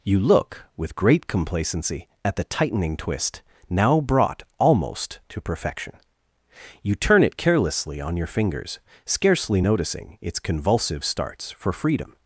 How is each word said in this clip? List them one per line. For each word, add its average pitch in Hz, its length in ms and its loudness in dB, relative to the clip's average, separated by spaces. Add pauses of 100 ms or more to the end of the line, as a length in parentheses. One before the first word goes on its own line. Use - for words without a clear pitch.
You 98 160 4
look - 440 2 (120)
with 82 200 -8
great 127 320 2
complacency 82 800 -2 (160)
at 98 140 -2
the 87 80 -2
tightening 92 500 -2
twist, - 460 -6 (280)
now 110 300 4
brought 131 440 0 (140)
almost 104 720 0
to - 140 -10
perfection. - 500 -6 (920)
You 104 140 0
turn 208 260 4
it 123 140 4
carelessly 85 640 0
on 76 160 -4
your 85 120 -2
fingers, 92 520 -4 (260)
scarcely 165 560 2
noticing 92 640 0
its - 180 -6
convulsive 80 640 0
starts - 460 -6
for - 240 -4
freedom. - 400 -2 (120)